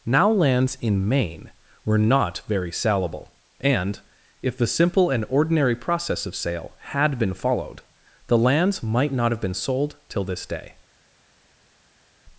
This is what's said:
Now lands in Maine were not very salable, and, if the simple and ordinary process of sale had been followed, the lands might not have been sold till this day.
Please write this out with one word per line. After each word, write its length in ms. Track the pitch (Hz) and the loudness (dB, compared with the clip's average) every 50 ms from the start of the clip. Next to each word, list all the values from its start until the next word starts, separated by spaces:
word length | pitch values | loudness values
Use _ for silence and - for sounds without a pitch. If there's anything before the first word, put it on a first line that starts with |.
| _ | _
Now 260 | 113 123 143 180 214 | 2 2 4 4 4
lands 460 | 226 202 165 139 127 127 131 127 - - | 4 4 4 4 4 4 2 0 -2 -2
in 260 | - 113 101 95 95 | 0 0 2 2 2
Maine 440 | 104 127 139 110 80 80 78 - - - _ _ _ - _ _ | 2 2 0 0 -2 -6 -12 -14 -18 -20 _ _ _ -20 _ _
were 120 | 107 107 | 0 2
not 440 | 107 107 110 131 135 113 87 - - - | 4 4 4 4 2 2 0 -4 -8 -4
very 240 | - 107 95 90 85 | -2 -2 -2 -2 -4
salable, 600 | - - - 113 104 98 92 82 80 - - - _ _ _ _ _ _ | -6 -2 0 0 2 2 0 -2 -4 -8 -12 -14 _ _ _ _ _ _
and, 400 | - 139 135 95 90 98 101 - _ _ _ _ _ _ _ _ | -2 0 0 0 0 -2 -4 -6 _ _ _ _ _ _ _ _
if 160 | - 123 120 | -6 -6 0
the 100 | - 120 | 0 -2
simple 420 | 113 - - 170 175 - 196 180 165 | 0 2 2 2 2 4 2 2 2
and 160 | 135 113 107 - | 2 -2 -2 0
ordinary 460 | 127 143 160 160 165 160 143 127 - | 0 0 2 2 2 2 2 0 0
process 500 | - - - 170 165 - - - - - | -2 -2 -4 -4 -4 -2 -4 -4 -4 -4
of 100 | 92 - | -8 -8
sale 400 | - - 87 85 82 - - - _ | -6 -6 -6 -6 -6 -8 -12 -16 _
had 400 | - - - 139 147 151 139 117 | -16 -8 -2 0 0 0 0 0
been 140 | 113 95 92 | -2 -2 -2
followed, 480 | - - 123 127 98 78 - 55 - - _ _ _ _ _ _ _ - | -2 -2 0 0 0 -2 -8 -12 -16 -20 _ _ _ _ _ _ _ -2
the 100 | - 123 | 2 2
lands 440 | 117 117 127 139 156 175 202 190 - | 4 4 4 4 4 2 0 0 -2
might 320 | - 110 110 120 143 151 139 | -4 -2 0 0 0 0 0
not 180 | 120 120 117 | 0 0 0
have 100 | 117 110 | 0 0
been 120 | - 92 92 | -2 -4 -4
sold 440 | - - - 127 131 147 147 - _ _ _ | -4 -4 -2 -2 -2 -2 -4 -6 _ _ _
till 140 | - 107 95 | -4 -4 -2
this 220 | 92 92 - - | -2 -4 -6 -6
day. 300 | - 85 80 82 - - - _ _ _ _ _ _ _ _ _ _ _ _ _ _ _ _ _ _ _ _ _ _ _ _ _ _ _ _ _ - - | -8 -8 -8 -8 -14 -20 -20 _ _ _ _ _ _ _ _ _ _ _ _ _ _ _ _ _ _ _ _ _ _ _ _ _ _ _ _ _ -20 -20